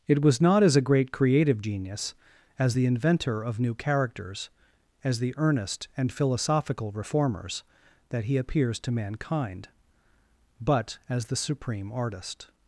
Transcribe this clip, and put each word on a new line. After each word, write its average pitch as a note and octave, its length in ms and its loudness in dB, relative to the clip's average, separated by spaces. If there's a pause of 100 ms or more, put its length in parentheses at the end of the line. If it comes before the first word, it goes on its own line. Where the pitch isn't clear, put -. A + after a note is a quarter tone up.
It C#3+ 140 4
was D3 200 6
not F#3+ 220 6
as D#3 120 6
a C#3+ 60 8
great C3+ 300 2
creative C3+ 500 4
genius, G2+ 560 -8 (440)
as B2+ 160 2
the B2+ 140 2
inventor B2 560 2
of A2+ 180 -6
new A#2+ 140 0
characters, A#2 760 -4 (520)
as B2+ 160 0
the B2 180 -2
earnest C#3 600 -2
and C3 160 -2
philosophical C3 800 -2
reformers, G#2 720 -4 (460)
that A#2 160 -4
he C3+ 100 0
appears B2+ 440 0
to - 120 -4
mankind, A2 760 -4 (920)
but A#2 380 0 (120)
as B2 160 -2
the C3+ 100 -4
supreme G#2+ 560 -6
artist. A#2 560 -8 (200)